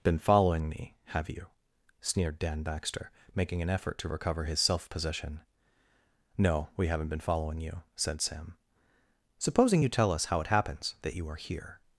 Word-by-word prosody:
"Been 85 -2 +4
following 90 -4 +6
me, 80 - -9
have - - -4
you?" - - -9 0.5
sneered 80 -5 0
Dan 80 -3 -3
Baxter, 80 -1 -5 0.2
making 90 -1 -1
an 85 - -2
effort 95 0 -2
to - - -5
recover 80 -1 -3
his 80 0 -1
self - - +4
possession. 80 -1 -5 1.0
"No, 80 -6 +3
we 95 -2 +1
haven't 80 -2 -2
been 75 0 -4
following 80 0 -2
you," 80 +2 -9
said - - -1
Sam. - - -3 0.8
"Supposing 235 - +5
you 135 - +4
tell 110 -4 +4
us 80 -1 +1
how 85 - +1
it 80 - -5
happens 105 -1 +1
that - - -5
you 85 -3 -6
are 75 - -8
here?" 80 - -9
80 Hz, 175 wpm, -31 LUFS, 80-95 Hz, 1.0 s, following